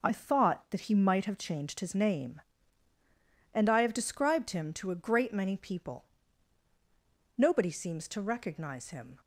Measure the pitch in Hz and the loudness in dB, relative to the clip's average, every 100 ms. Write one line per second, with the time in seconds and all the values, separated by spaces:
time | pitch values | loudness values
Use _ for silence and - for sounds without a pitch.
0 | - 220 - 277 202 - _ 196 - 208 | -2 -4 0 4 4 2 _ -8 2 4
1 | 196 190 208 196 - 156 143 - 180 190 | 4 2 -2 -8 -6 -6 -6 -8 -6 0
2 | 214 165 123 156 _ _ _ _ _ _ | 0 0 -6 -12 _ _ _ _ _ _
3 | _ _ _ _ _ - 208 226 233 233 | _ _ _ _ _ 2 6 6 4 0
4 | - - 285 320 - 175 156 160 190 175 | -4 0 2 2 0 -4 -4 -6 -6 -6
5 | 226 233 254 208 190 196 - 180 - 123 | 2 2 2 -2 -2 -4 -6 -8 -8 -12
6 | _ _ _ _ _ _ _ _ _ _ | _ _ _ _ _ _ _ _ _ _
7 | _ _ _ - 294 339 180 - 180 160 | _ _ _ 2 4 4 0 -4 -8 -8
8 | - 214 196 143 196 160 156 131 - 147 | -8 -8 -4 -4 -6 -8 -10 -10 -12 -14
9 | 123 135 | -14 -20